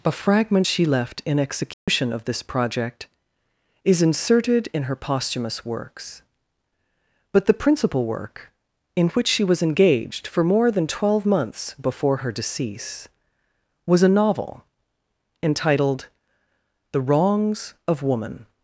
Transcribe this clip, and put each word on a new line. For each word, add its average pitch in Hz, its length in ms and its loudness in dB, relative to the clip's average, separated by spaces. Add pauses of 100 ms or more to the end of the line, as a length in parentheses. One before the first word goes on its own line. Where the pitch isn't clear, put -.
A 160 80 2
fragment 202 540 2
she 175 220 0
left 127 400 -2
in 147 120 0
execution 139 720 -4
of 113 140 -6
this - 180 -6
project, 120 640 -4 (760)
is 185 160 4
inserted 233 720 2
in 147 120 -2
her 131 120 -4
Posthumous 127 720 -4
Works. - 560 -10 (1080)
But 196 120 4
the 214 100 4
principal 208 520 0
work, 107 440 -10 (460)
in 170 140 2
which 247 180 0
she - 160 0
was 180 180 2
engaged 156 640 2
for - 160 -2
more 214 280 2
than 190 160 0
twelve 208 400 0
months 165 520 -2
before 135 400 0
her 127 140 -6
decease, - 760 -8 (760)
was 175 160 4
a 185 60 6
novel, 202 560 0 (800)
entitled, 143 680 0 (840)
The 139 100 0
Wrongs 202 720 0 (120)
of 151 160 0
Woman. 120 440 -4 (180)